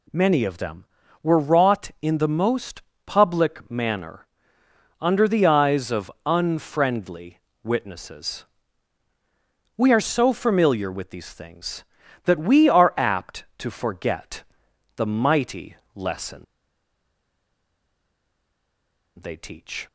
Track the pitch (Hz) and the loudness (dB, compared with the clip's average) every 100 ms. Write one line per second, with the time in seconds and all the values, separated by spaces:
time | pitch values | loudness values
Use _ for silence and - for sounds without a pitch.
0 | _ 156 190 160 104 85 85 80 - _ | _ 0 2 2 0 -4 -10 -10 -20 _
1 | _ _ 156 165 143 165 190 202 - - | _ _ 2 2 4 4 4 2 -4 -6
2 | 156 156 151 156 196 254 - - _ _ | -4 0 0 0 0 -2 -8 -18 _ _
3 | - 202 202 170 156 - - 120 117 101 | -2 2 2 4 0 -2 -8 -4 -2 -2
4 | 82 92 _ _ _ _ _ _ _ _ | -8 -16 _ _ _ _ _ _ _ _
5 | 165 190 214 220 180 151 143 143 117 113 | 0 2 2 4 4 4 4 0 -2 -4
6 | 95 - 147 170 175 160 - 151 135 117 | -6 -8 -2 0 0 -4 -6 -2 -2 -2
7 | 95 85 87 _ _ _ 110 113 101 87 | -8 -14 -14 _ _ _ -4 -4 -4 -16
8 | - 76 - - _ _ _ _ _ _ | -16 -12 -12 -12 _ _ _ _ _ _
9 | _ _ _ _ _ _ _ - 262 226 | _ _ _ _ _ _ _ 0 4 4
10 | - - 247 240 240 190 160 117 98 95 | 2 0 0 2 0 4 4 2 -2 -6
11 | 92 90 - - 85 87 - - _ _ | -8 -12 -16 -16 -18 -14 -14 -14 _ _
12 | _ - - 165 160 285 311 175 180 - | _ -6 0 0 4 4 6 6 4 4
13 | 120 95 - - - - 127 - 120 92 | -2 -2 -6 -20 -20 -10 -10 -6 -6 -4
14 | 123 85 _ - _ _ _ _ _ - | -4 -6 _ -18 _ _ _ _ _ -6
15 | 110 107 135 156 123 92 80 - _ 101 | -4 0 2 0 -2 -10 -16 -20 _ -8
16 | 92 85 - - - _ _ _ _ _ | -6 -6 -10 -16 -20 _ _ _ _ _
17 | _ _ _ _ _ _ _ _ _ _ | _ _ _ _ _ _ _ _ _ _
18 | _ _ _ _ _ _ _ _ _ _ | _ _ _ _ _ _ _ _ _ _
19 | _ - 85 80 - 78 - - - | _ -14 -12 -12 -14 -16 -12 -12 -10